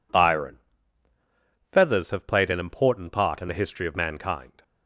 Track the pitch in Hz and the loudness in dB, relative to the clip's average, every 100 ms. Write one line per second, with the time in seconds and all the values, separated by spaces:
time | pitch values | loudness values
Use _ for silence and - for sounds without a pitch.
0 | _ 92 85 78 69 - _ _ _ _ | _ 4 4 2 -4 -14 _ _ _ _
1 | _ _ _ _ _ _ _ 190 180 104 | _ _ _ _ _ _ _ 2 4 2
2 | 85 98 - 104 92 90 87 - 131 110 | -2 -8 0 0 2 -2 -6 0 0 0
3 | 87 101 92 73 90 87 95 - 87 85 | -6 -2 -2 -2 -8 -4 -6 -4 -6 -4
4 | 82 76 95 78 - _ _ _ | -6 -6 -8 -8 -10 _ _ _